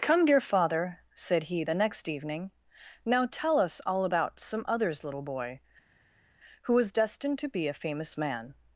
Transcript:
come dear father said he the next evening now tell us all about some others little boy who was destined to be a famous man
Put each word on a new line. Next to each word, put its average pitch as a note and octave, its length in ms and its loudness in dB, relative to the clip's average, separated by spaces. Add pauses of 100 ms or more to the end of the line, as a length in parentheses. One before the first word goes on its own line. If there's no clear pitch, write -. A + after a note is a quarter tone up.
come E4+ 240 4
dear C#4+ 160 6
father E3+ 580 2 (140)
said E3 300 0
he E3 200 -2
the D#3 140 0
next G#3 320 -2
evening D#3 440 -6 (520)
now B3 260 2
tell D#4 300 2
us F3+ 260 0
all F#3+ 200 0
about F3 340 0
some - 260 -4
others G#3+ 380 -2
little C#3 180 -6
boy C3 380 -6 (1040)
who A#3+ 120 0
was A#3+ 180 4
destined C4+ 480 0
to C#4+ 100 -6
be D#3+ 180 -2
a C#3+ 60 -2
famous D#3 420 -6
man C3 380 -4 (220)